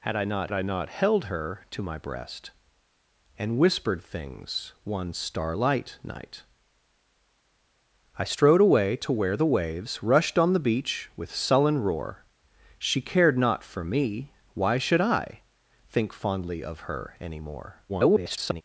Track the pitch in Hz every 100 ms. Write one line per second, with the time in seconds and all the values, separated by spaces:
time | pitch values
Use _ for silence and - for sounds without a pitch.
0 | - 107 101 101 92 98 95 92 82 -
1 | 196 214 107 87 78 95 _ - 92 78
2 | 73 62 62 - - _ _ _ _ _
3 | _ _ _ - 107 120 180 - - 92
4 | - 87 69 55 50 - - _ - 101
5 | 90 - - - 80 87 127 143 - -
6 | - - - - _ _ _ _ _ _
7 | _ _ _ _ _ _ _ _ _ _
8 | _ - 98 - 147 175 202 127 98 127
9 | - 117 95 107 156 113 82 82 110 -
10 | 107 139 160 - 170 185 135 117 - -
11 | - - 85 - - 135 147 147 98 80
12 | - - _ _ _ _ _ _ - 135
13 | - 185 170 123 123 - - - 82 127
14 | 131 107 143 _ _ - 95 123 - 170
15 | 208 127 - - _ _ _ _ _ 120
16 | 107 - 107 95 87 85 69 85 - 71
17 | 50 - 85 78 76 73 - - _ 95
18 | 143 208 175 - - 82